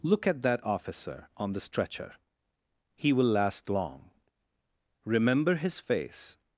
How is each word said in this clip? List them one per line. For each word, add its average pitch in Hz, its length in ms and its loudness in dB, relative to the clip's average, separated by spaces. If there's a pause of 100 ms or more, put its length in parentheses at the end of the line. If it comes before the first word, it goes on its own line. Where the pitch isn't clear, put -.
Look 202 240 2
at 160 140 0
that 123 240 2
officer - 720 -4
on 101 160 -4
the 98 80 -4
stretcher... - 540 -4 (840)
he 147 180 2
will 123 180 4
last 101 380 0
long... 78 400 -4 (960)
remember 127 500 2
his 170 240 -4
face - 600 -6 (180)